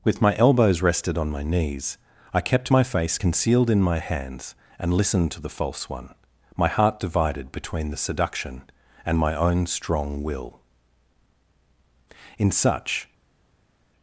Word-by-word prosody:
With - - +1
my 105 -1 +5
elbows 115 -7 +5
rested 90 -1 +1
on 80 -3 -2
my 70 -1 -5
knees, 75 -4 -2 0.3
I - - +2
kept 125 +1 +1
my 130 -1 +6
face 85 -10 -1
concealed 115 +5 +3
in 100 -2 +4
my 85 -3 +2
hands 65 -6 -7 0.2
and 85 +1 -1
listened 90 -4 +2
to - - -9
the - - -8
false - - -6
one, - - -10 0.4
my - - +2
heart 105 0 +2
divided 80 -7 -2
between 80 -2 -6
the 75 - -7
seduction 65 +1 -3 0.4
and 85 - +1
my 80 0 +1
own 85 +2 +1
strong 75 -4 -3
will. 65 -4 -8 1.8
In 100 -2 +2
such - - +1
85 Hz, 145 wpm, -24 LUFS, 75-100 Hz, 1.8 s, my